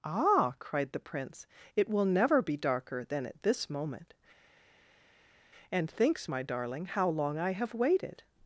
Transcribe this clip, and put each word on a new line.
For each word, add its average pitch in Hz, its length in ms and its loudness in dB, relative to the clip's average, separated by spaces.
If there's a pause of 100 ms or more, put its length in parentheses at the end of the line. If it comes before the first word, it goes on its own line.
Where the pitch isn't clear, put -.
"Ah!" 196 540 2
cried 143 360 -4
the 135 60 -4
Prince, - 460 -8 (300)
"it 208 120 4
will 208 180 2
never 226 360 6
be 151 160 -2
darker 127 480 -2
than 139 220 -4
at - 160 -14
this - 260 0
moment, 147 460 -6 (1600)
and 180 200 0
thinks, 254 400 0
my 131 160 -4
darling, 127 420 -4
how 185 240 0
long 151 300 0
I 185 140 -2
have 220 200 -4
waited!" 277 500 0 (220)